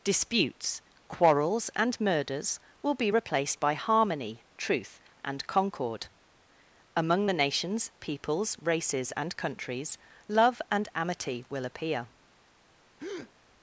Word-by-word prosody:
Disputes, 200 +3 +2 0.3
quarrels, 170 +6 +4
and 225 +3 +1
murders 150 -9 0 0.2
will 290 0 +1
be 225 -7 +1
replaced 200 -10 +1
by 145 0 +3
harmony, 160 - +1
truth, - - -3 0.2
and 140 0 -5
concord; 145 - -1 0.9
among 170 +5 +3
the 195 - +3
nations, 170 +8 +1
peoples, 155 +7 -2
races, 160 -6 0
and 145 +4 -4
countries, 130 +4 -3 0.3
love 230 +3 +5
and 205 +1 +1
amity 165 -7 -3
will 135 -2 -5
appear. 135 -2 -4
165 Hz, 105 wpm, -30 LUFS, 140-210 Hz, 0.9 s, love